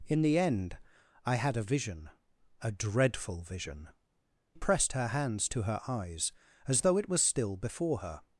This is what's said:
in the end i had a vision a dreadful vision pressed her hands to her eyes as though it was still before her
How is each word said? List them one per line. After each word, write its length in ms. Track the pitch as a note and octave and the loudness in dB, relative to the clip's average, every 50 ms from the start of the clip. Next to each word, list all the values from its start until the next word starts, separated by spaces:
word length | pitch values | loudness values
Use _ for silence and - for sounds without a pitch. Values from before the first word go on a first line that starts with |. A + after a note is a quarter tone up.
| - | 0
in 160 | - D#3 D#3 | 2 2 4
the 160 | D#3 D3+ D3+ | 6 6 6
end 400 | E3+ F#3 F3 B2 G2 F#2 F2 - - - - - - _ _ _ - _ | 4 4 4 2 0 -2 -4 -8 -12 -16 -20 -20 -20 _ _ _ -6 _
i 100 | B2 B2+ | 0 0
had 220 | A#2 A2 C#3+ A#2 | 2 2 0 0
a 60 | A#2 G#2+ | -2 0
vision 460 | G2 C#3 C#3+ - A2 F2 D#2+ D#2 D#2+ - _ _ _ _ _ _ _ - _ - | 0 -2 -2 -2 -4 -8 -10 -12 -16 -18 _ _ _ _ _ _ _ -18 _ -6
a 80 | A2+ | -6
dreadful 720 | G#2 - - G#2 G2 B2 C3 B2+ - - - - F2+ E2+ | -4 -2 -4 0 2 4 4 4 2 -2 -6 -6 -8 -8
vision 460 | E2+ - F#2 F2+ - - C#2+ D2 D#2+ - - _ _ _ _ _ _ _ _ _ _ _ _ | -8 -8 -8 -8 -8 -8 -10 -12 -14 -16 -20 _ _ _ _ _ _ _ _ _ _ _ _
pressed 380 | - - - G3 - - - | -2 2 4 4 4 4 0
her 160 | - C3 A#2+ | 0 -2 0
hands 400 | A2+ A#2 D3 C#3+ B2+ G#2+ G#2+ - | 0 0 0 0 0 0 -2 -2
to 140 | - - B2+ | -2 -2 -2
her 180 | G2+ G#2+ G#2+ G2+ - | 0 0 -2 -2 -4
eyes 460 | - B2+ A2+ F#2 F2 E2 E2 - - - - _ _ _ _ _ | -4 -4 -4 -4 -6 -4 -4 -4 -4 -6 -10 _ _ _ _ _
as 140 | - C3+ A#2 | 0 0 4
though 160 | - F#3 F3+ | 4 4 4
it 100 | G3+ G3+ | 4 0
was 160 | - F#3 D#3+ - | 0 0 2 2
still 320 | - - C#3 A#2 G2+ G2 | 2 2 0 0 0 -2
before 440 | F#2 - - - - E3+ E3 C#3+ G2+ | -4 -4 -6 -4 -2 -2 0 0 -2
her 200 | G2 F2 D#2 - - _ _ | -4 -8 -10 -10 -14 _ _